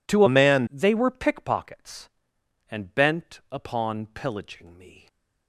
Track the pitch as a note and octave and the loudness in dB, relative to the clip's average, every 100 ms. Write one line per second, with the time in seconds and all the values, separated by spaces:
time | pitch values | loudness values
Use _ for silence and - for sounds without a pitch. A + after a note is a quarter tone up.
0 | - G#3 G3 C3+ C#3 C#3 A#2+ C#3 G3 A3 | 0 4 6 6 6 4 0 -2 0 0
1 | B3+ B3+ D4+ - - G#2 - - - - | -2 -2 -6 -6 -6 -6 -6 -20 -20 -20
2 | - _ _ _ _ _ _ A2 F#2 - | -20 _ _ _ _ _ _ -14 -8 0
3 | D3 E3 - - _ C3 - A#2+ A2+ G#2+ | 0 0 -10 -20 _ -16 -8 -6 -6 -6
4 | A2 - C#3+ G#2 F2+ - F2 F2 F#2 - | -12 -10 -10 -10 -14 -20 -20 -20 -20 -20
5 | _ _ _ _ | _ _ _ _